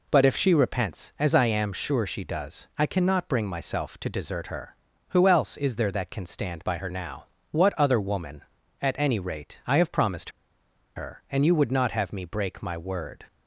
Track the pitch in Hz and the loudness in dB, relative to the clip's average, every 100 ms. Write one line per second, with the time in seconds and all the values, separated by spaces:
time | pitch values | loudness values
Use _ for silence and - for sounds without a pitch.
0 | _ 143 135 - 190 160 127 - 101 - | _ 6 6 4 4 4 4 2 -2 -4
1 | - _ 147 143 120 107 104 92 - 135 | -12 _ 2 4 4 2 0 -2 -2 0
2 | 104 - 87 85 69 - - - 151 190 | 0 -4 -4 -6 -6 -10 -10 -2 0 2
3 | 180 190 - 127 104 87 - 92 78 - | 0 0 0 -2 0 -4 -2 -2 -4 -6
4 | 117 98 82 90 - 78 - _ _ _ | -6 -4 -4 -6 -6 -8 -10 _ _ _
5 | _ 180 190 175 - - 143 110 104 98 | _ 4 6 4 2 -2 -2 0 0 0
6 | 92 - 113 - 98 85 92 90 95 92 | -4 -6 -6 -4 -4 -4 -4 -4 -4 -6
7 | 82 67 - _ _ 151 190 - 143 120 | -6 -10 -16 _ _ 2 2 4 2 2
8 | 98 98 78 73 _ _ _ _ 139 131 | 2 -4 -4 -12 _ _ _ _ -4 0
9 | 147 110 90 76 73 - - 143 170 - | 0 0 -2 -6 -10 -12 0 2 2 2
10 | 110 90 - - _ _ _ _ _ - | 0 -2 -8 -12 _ _ _ _ _ -10
11 | 71 - _ 135 151 165 127 131 127 117 | -10 -12 _ 0 2 4 2 2 0 0
12 | 98 98 90 107 98 - 95 85 87 92 | -2 -4 -6 -2 -4 -4 -6 -6 -4 -4
13 | 73 - - _ | -6 -12 -20 _